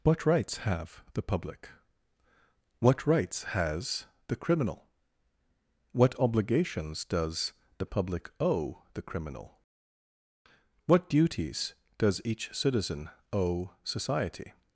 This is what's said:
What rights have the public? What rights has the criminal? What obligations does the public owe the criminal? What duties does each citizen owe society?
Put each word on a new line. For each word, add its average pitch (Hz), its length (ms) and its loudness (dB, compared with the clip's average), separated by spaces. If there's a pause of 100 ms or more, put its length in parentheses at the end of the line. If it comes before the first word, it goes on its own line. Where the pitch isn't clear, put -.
What 160 220 4
rights 156 320 2
have 85 460 -4 (100)
the - 80 -2
public? 80 480 -4 (1080)
What 123 260 4
rights 151 380 0
has - 640 -2 (220)
the 131 60 0
criminal? 147 520 -2 (1040)
What 127 280 4
obligations 113 840 0
does 82 480 -2 (240)
the - 80 -4
public 92 540 -4
owe 98 420 -2 (140)
the - 80 -8
criminal? 69 560 -10 (1300)
What 175 200 6
duties - 680 0 (240)
does 101 260 2
each 113 260 -6
citizen 90 600 -2 (200)
owe 90 420 -2 (100)
society? - 680 -6 (220)